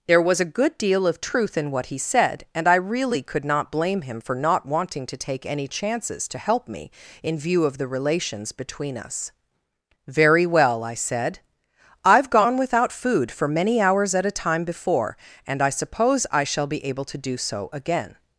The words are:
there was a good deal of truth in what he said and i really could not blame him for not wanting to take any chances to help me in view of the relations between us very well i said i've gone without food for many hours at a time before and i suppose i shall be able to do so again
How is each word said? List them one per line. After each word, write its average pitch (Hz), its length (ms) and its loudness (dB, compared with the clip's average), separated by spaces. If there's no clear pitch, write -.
there 175 140 6
was 175 180 2
a 175 160 -2
good 285 220 0
deal 190 280 2
of 165 160 0
truth - 360 -2
in 147 140 -2
what 127 160 -2
he 135 100 -8
said - 480 0
and 165 120 0
i 175 80 8
really 208 460 -2
could 143 240 -4
not 147 260 0
blame 175 300 0
him 127 180 -8
for 127 160 -6
not 151 320 0
wanting 151 400 -4
to 127 120 -12
take - 280 -8
any 139 220 -6
chances - 640 -6
to - 80 -12
help 233 300 -2
me 78 220 -12
in 160 160 -2
view 170 260 2
of 135 140 0
the 135 100 -4
relations 131 640 -4
between 135 440 -8
us - 360 -10
very 156 380 6
well 131 380 4
i 117 100 -6
said 127 460 -4
i've 214 280 6
gone 233 260 4
without 247 380 0
food 175 360 0
for - 180 -2
many 202 340 2
hours 196 320 2
at 185 120 0
a 202 60 0
time 165 320 -2
before 160 540 -2
and 135 140 -4
i 139 80 4
suppose 233 640 0
i 143 120 0
shall 143 220 -2
be 147 200 -6
able 135 180 -4
to - 140 -10
do 135 180 -4
so 101 380 -6
again 143 420 -4